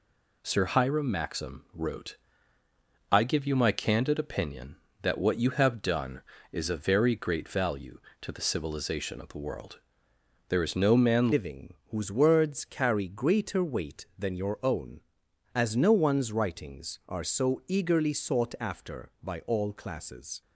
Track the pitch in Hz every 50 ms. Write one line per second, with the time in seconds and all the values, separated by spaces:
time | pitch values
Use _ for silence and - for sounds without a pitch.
0 | _ _ _ _ _ _ _ _ _ - - 101 95 90 - 131 123 131 147 151
1 | 147 131 101 85 78 - - - - 65 - 67 - _ - 82 80 78 71 -
2 | - - - _ _ _ _ _ _ _ _ _ _ _ _ _ _ _ _ _
3 | _ _ - 104 117 127 151 147 139 139 139 131 123 110 101 - - - 107 113
4 | 131 139 151 151 151 - - - 85 73 71 65 64 73 78 - _ _ _ _
5 | - 92 - - 87 107 95 117 117 127 - - 135 131 120 107 - 92 85 78
6 | 67 67 65 - _ - - - - _ - 85 82 87 87 76 - - 95 101
7 | 117 123 117 104 - 92 85 80 - - - 95 95 87 71 - - 64 - -
8 | _ - - _ - - - - - - - 87 76 80 76 76 - - 82 76
9 | - - - 60 60 - - 76 71 73 - - - - - - _ _ _ _
10 | _ _ _ _ _ _ _ _ _ _ 92 90 82 78 - 95 95 104 117 127
11 | 123 120 117 120 123 117 110 131 95 80 69 67 69 - - _ _ _ - 107
12 | 104 - 98 117 147 160 165 160 160 151 139 - - _ - - 135 123 110 104
13 | 98 90 98 107 117 156 220 214 208 - - 190 180 156 127 101 82 73 - -
14 | - _ _ - 101 98 92 90 95 101 107 - - 135 123 87 67 58 62 -
15 | _ _ _ _ _ _ _ _ _ _ _ 120 117 110 104 120 147 208 226 196
16 | 156 147 139 139 127 113 104 110 107 92 82 - 80 71 69 67 - - - -
17 | _ - 92 90 82 - - - 131 131 131 - - - 180 196 175 165 170 165
18 | 156 151 143 - - - 139 120 117 - - - 120 101 87 - _ - 76 64
19 | 60 - _ _ - 92 87 82 - - 117 107 104 104 101 - - 101 82 73
20 | - - 65 60 - - - - _ _ _